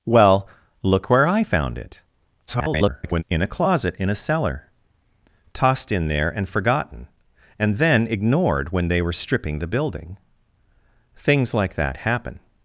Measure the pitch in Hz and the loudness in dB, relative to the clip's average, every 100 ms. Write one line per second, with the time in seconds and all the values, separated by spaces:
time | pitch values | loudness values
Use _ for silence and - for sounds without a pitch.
0 | - 117 101 98 - - _ _ 95 95 | 4 6 8 6 0 -20 _ _ 2 2
1 | - 127 151 208 220 82 67 58 - - | 4 2 4 0 0 0 -2 -6 -12 -18
2 | _ _ _ _ - 123 139 78 101 - | _ _ _ _ -6 -4 -2 0 0 0
3 | - 85 - 82 95 - 175 180 90 - | -4 -4 -2 -2 -2 0 0 2 -2 -2
4 | 95 101 - 160 107 65 _ _ _ _ | -4 -2 -2 -2 -2 -6 _ _ _ _
5 | _ _ _ _ _ - 131 131 - 98 | _ _ _ _ _ 0 0 0 -2 -2
6 | 80 73 80 - 95 107 104 143 - 57 | 0 0 -2 -2 -4 -2 -2 -2 -4 -14
7 | 62 _ _ _ _ - 107 101 165 123 | -18 _ _ _ _ -2 0 2 2 4
8 | 113 110 110 147 165 71 73 90 87 87 | 2 0 2 2 2 0 -2 -2 0 0
9 | 85 85 - 120 76 73 82 117 151 - | 0 -4 -4 -4 -4 -6 -4 -4 -4 -8
10 | 76 95 _ _ _ _ _ _ _ _ | -14 -20 _ _ _ _ _ _ _ _
11 | _ - - 143 123 113 92 - 69 67 | _ -6 0 2 2 0 -2 -2 -4 -2
12 | 110 117 67 76 _ _ | -4 -4 -6 -14 _ _